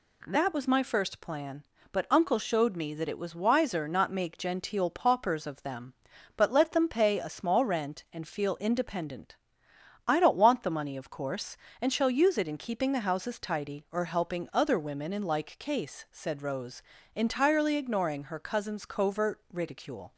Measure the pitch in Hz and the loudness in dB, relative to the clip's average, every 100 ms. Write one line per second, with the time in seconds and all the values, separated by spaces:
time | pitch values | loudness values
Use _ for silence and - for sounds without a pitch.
0 | _ _ - 220 359 311 254 262 262 220 | _ _ -2 0 0 0 2 2 2 0
1 | 185 - - 151 139 139 - _ _ 196 | -2 -6 -8 -8 -8 -10 -16 _ _ -4
2 | - 311 330 220 - 220 233 175 151 151 | 2 2 4 0 0 2 2 0 -6 -4
3 | 156 - 170 170 196 294 294 170 151 180 | -4 -4 -8 -2 2 4 2 -2 0 0
4 | 190 190 170 - 180 185 - 202 180 - | 0 0 -4 -4 -4 -4 -4 -2 -2 2
5 | 247 247 - 156 151 135 139 123 127 _ | 2 2 0 -2 -4 -8 -8 -8 -12 _
6 | _ - - - 208 269 311 330 330 226 | _ -20 -20 2 4 6 4 4 2 4
7 | 214 208 156 - 175 196 254 170 143 147 | 2 2 -4 -6 2 2 4 0 -2 -10
8 | - 165 160 - 196 - 208 233 247 196 | -12 -10 -10 -2 -2 0 0 0 -2 -6
9 | 151 123 - - _ _ _ _ - - | -6 -10 -16 -20 _ _ _ _ -20 -8
10 | - 294 359 170 220 254 180 160 147 135 | 0 6 6 8 6 6 0 -2 -4 -8
11 | - - 135 - - - - - 254 - | -10 -6 -4 -4 -8 -14 -20 -4 -2 2
12 | 262 247 370 285 160 151 - 226 269 269 | 0 4 4 4 -2 -4 -6 -2 0 0
13 | 202 185 - - - 160 143 143 _ 170 | 0 0 -2 -8 -4 -4 -2 -10 _ -4
14 | 170 170 170 175 170 226 294 214 147 143 | 0 0 0 -4 -2 0 2 2 0 -6
15 | 156 202 196 156 - - - 285 143 - | -4 -4 -2 -2 -4 -12 -4 -4 -4 -12
16 | - - - 143 143 135 123 - _ - | -20 -8 -6 -4 -4 -4 -6 -14 _ -20
17 | _ - 226 226 277 311 302 294 262 208 | _ -2 -2 2 2 4 2 0 0 0
18 | 170 143 143 156 - 214 208 208 - - | 0 -2 -8 -10 -4 -4 -2 -8 -8 -2
19 | 196 202 214 - _ 175 165 135 - 110 | 0 2 -2 -2 _ -6 -6 -6 -10 -10
20 | 90 | -12